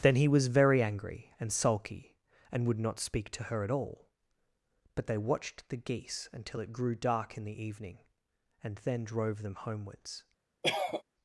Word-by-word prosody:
Then 135 Hz, -2 st, +9 dB
he 145 Hz, +4 st, +7 dB
was 145 Hz, -2 st, +7 dB
very 135 Hz, 0 st, +8 dB
angry 110 Hz, 0 st, -4 dB
and 110 Hz, -3 st, -2 dB
sulky, 105 Hz, -2 st, +1 dB, 0.3 s
and 120 Hz, -2 st, 0 dB
would 120 Hz, -2 st, +2 dB
not 110 Hz, 0 st, -1 dB
speak 110 Hz, -4 st, -2 dB
to -, -, -6 dB
her 110 Hz, -3 st, -2 dB
at 100 Hz, -, -3 dB
all; 135 Hz, -2 st, -3 dB, 0.9 s
but -, -, -3 dB
they 110 Hz, -, 0 dB
watched 115 Hz, +8 st, -2 dB
the 135 Hz, -, -4 dB
geese 120 Hz, -1 st, -5 dB
until 115 Hz, 0 st, -9 dB
it 115 Hz, +1 st, -7 dB
grew 120 Hz, 0 st, -1 dB
dark 115 Hz, -2 st, 0 dB
in 110 Hz, -, -8 dB
the 105 Hz, +1 st, -8 dB
evening, 105 Hz, -4 st, -10 dB, 0.6 s
and 105 Hz, -3 st, -7 dB
then 120 Hz, -1 st, -2 dB
drove 110 Hz, -1 st, -2 dB
them 100 Hz, -3 st, -7 dB
homewards. 105 Hz, -2 st, -9 dB
115 Hz, 170 wpm, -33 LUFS, 105-125 Hz, 0.9 s, Then